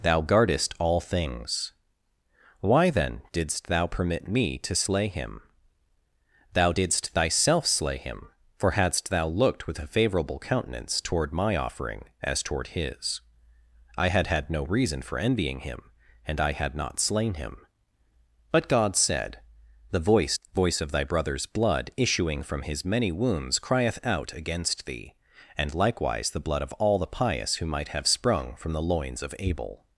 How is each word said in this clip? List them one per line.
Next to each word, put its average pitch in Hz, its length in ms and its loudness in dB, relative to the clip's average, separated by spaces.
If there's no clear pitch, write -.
Thou 82 200 4
guardest 92 580 4
all 85 200 2
things; - 720 -4
why, 143 300 4
then, 65 320 0
didst - 360 -2
Thou 85 180 2
permit 87 420 -2
me 95 320 0
to - 160 -6
slay 98 320 0
him? 57 340 -8
Thou 87 180 4
didst 87 400 0
Thyself 110 580 2
slay 69 300 0
him, 58 320 -10
for 95 120 4
hadst 92 380 2
Thou 82 180 0
looked 98 400 0
with 82 120 -8
a 73 80 -8
favorable 95 520 0
countenance - 600 -4
toward 78 320 -2
my 95 240 2
offering 58 480 -6
as 67 200 -2
toward 67 260 -4
his, - 520 -6
I 92 100 0
had 90 200 2
had 76 220 0
no 76 160 -2
reason 90 360 0
for - 180 -6
envying 82 420 0
him, 64 220 -10
and 76 140 -4
I 76 140 2
had 73 240 -2
not 73 240 -4
slain 107 320 0
him." 69 340 -10
But 160 160 2
God 110 260 4
said, - 460 0
"The 95 80 2
voice 87 380 4
voice 90 260 2
of 73 140 -4
thy 71 100 2
brother's 73 440 0
blood 87 500 0
issuing 80 460 0
from 71 180 -4
his 73 240 -6
many 104 260 0
wounds 82 480 0
crieth 123 460 0
out 90 280 -2
against 82 520 -4
thee, 60 320 -10
and 76 180 -2
likewise 76 560 0
the - 80 -6
blood 73 220 0
of 69 120 -6
all 104 240 4
the 87 160 -2
pious 78 440 -2
who 87 80 -4
might 73 240 -2
have 73 180 -4
sprung 73 480 0
from - 160 -6
the 78 120 0
loins 76 400 0
of 71 160 -8
Abel." 62 460 -4